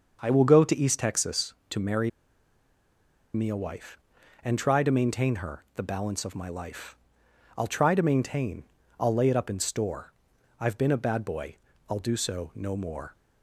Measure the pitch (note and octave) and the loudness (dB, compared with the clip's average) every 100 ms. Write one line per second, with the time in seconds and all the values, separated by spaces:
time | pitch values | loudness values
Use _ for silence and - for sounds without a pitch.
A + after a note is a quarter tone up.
0 | _ _ A2+ C3+ C3 D3+ D#3 - C#3 - | _ _ 2 4 8 8 8 2 0 0
1 | A2+ - G2 - - _ _ G#2+ G2 G#2+ | -2 -2 -4 -4 -8 _ _ -4 0 0
2 | A2+ _ _ _ _ _ _ _ _ _ | -2 _ _ _ _ _ _ _ _ _
3 | _ _ _ A2 A2 G#2 F#2 - - - | _ _ _ -4 -2 -4 -6 -10 -16 -20
4 | _ _ - - B2 A#2+ - C#3 C#3+ C3 | _ _ -20 -8 -2 0 2 2 2 2
5 | B2 A#2 C3 A2 E2+ D2 _ - F#2+ G2 | 0 0 0 -2 -6 -12 _ -10 -6 -4
6 | G#2 G2+ F#2+ F#2+ F2+ F2 E2+ D#2+ - - | -4 -4 -8 -8 -10 -8 -10 -12 -18 -20
7 | _ _ _ _ _ - A#2 - D3+ F#3+ | _ _ _ _ _ -6 -6 2 4 4
8 | E3 C3+ B2 C#3+ B2 F2 - _ _ - | 4 2 0 -4 -4 -6 -14 _ _ -2
9 | A#2+ A2+ C3 B2 - G2 - - G#2 C#2+ | 0 4 4 2 -2 -6 -4 -2 -4 -6
10 | - _ _ _ _ _ A#2 - C3+ C3+ | -14 _ _ _ _ _ -4 0 0 2
11 | A#2+ A2+ G#2 D#2+ C#2+ - _ _ - G#2 | 0 -2 -4 -6 -8 -14 _ _ -8 -4
12 | A#2 A#2 - F#2 E2 A2 G2 G2 F#2 D2+ | -2 -2 -2 -6 -8 -8 -6 -4 -6 -8
13 | C#2+ _ _ _ | -12 _ _ _